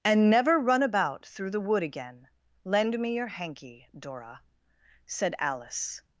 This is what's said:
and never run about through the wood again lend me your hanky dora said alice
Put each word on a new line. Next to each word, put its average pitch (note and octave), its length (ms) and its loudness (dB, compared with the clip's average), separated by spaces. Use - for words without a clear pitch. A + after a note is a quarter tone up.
and G#3+ 260 6
never B3+ 300 6
run B3+ 240 2
about G3 420 0
through F#3+ 260 -8
the G#3 80 -4
wood G3+ 240 0
again B2+ 440 -10
lend G#3+ 340 0
me A#3 160 -4
your A#3 140 -4
hanky C#3+ 600 -12
dora B2+ 440 -14
said - 320 -4
alice - 640 -6